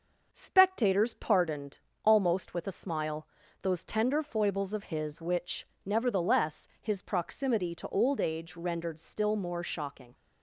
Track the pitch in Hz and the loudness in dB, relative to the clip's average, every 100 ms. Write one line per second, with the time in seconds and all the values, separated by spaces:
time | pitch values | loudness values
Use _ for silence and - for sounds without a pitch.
0 | _ _ _ - - - 381 - 196 190 | _ _ _ -8 2 6 4 4 2 4
1 | 233 - - 190 165 147 143 - _ _ | 0 -2 2 2 4 -2 -6 -12 _ _
2 | - 214 180 175 - 175 196 - 190 156 | 4 6 4 0 -2 -4 -4 -4 -2 -2
3 | 156 151 - _ - _ 190 180 - 220 | -2 -4 -8 _ -20 _ -2 -2 -2 0
4 | 247 285 302 220 208 190 190 208 - 156 | 2 0 -2 0 0 0 -2 -4 -4 -4
5 | 151 151 165 180 - - - _ - 214 | -4 -4 -2 -2 -2 -8 -8 _ -2 0
6 | 240 196 170 240 156 - - _ - 196 | 0 0 2 2 2 -2 -8 _ -4 -4
7 | - 185 - - 269 226 175 170 - 190 | 0 -2 -2 -4 0 0 -2 -6 -4 0
8 | 254 269 170 160 165 170 175 170 170 160 | 2 2 -2 -2 -8 -6 -4 -2 -4 -6
9 | - - 208 214 175 175 170 - 143 - | -8 -2 0 0 -2 -4 -4 -4 -6 -8
10 | 123 - _ _ | -20 -20 _ _